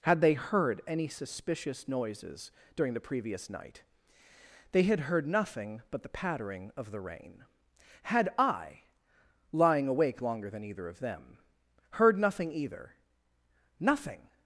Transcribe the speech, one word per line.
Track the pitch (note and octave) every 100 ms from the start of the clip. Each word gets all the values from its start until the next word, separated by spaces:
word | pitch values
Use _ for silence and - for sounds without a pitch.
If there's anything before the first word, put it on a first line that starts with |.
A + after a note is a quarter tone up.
Had | E3 E3+
they | D#3+
heard | C#3 - G#3 D3 G2+ -
any | D#3+ D3
suspicious | - C3+ - - D#3+ D3+ C3 -
noises | C3 A2+ G#2 F2+ - - _ -
during | - C#3
the | A#2
previous | - C3 A2 F#2 -
night? | F#2+ - - _ _ _ _ - - - - -
They | F#3
had | F#3 G#3
heard | C#3 E3+ C#3+
nothing | G3+ G3+ - G#2+ A2 -
but | C#3
the | -
pattering | - F#3 C#3+ G2+ F#2+ F#2+
of | - G#2+
the | G#2
rain. | F#2 E2 - F#2 B2+ _ _ _ - -
Had | - A#3 F#3 -
I, | C4 F#2+ D#2 - _ _ _ _ _ _ _
lying | D#3 E3 D3+ C3+
awake | C3 D3 -
longer | A#2+ A2+ G2+
than | G#2+
either | G#2 F#2+ E2+
of | E2+
them, | B2+ G2 B1+ - _ _ _ _ _
heard | - A3+ G3
nothing | G#3 F#3+ E3
either? | D#3 C#3+ - - _ _ _ _ _ _ _ _ _
Nothing! | - - - F2 - _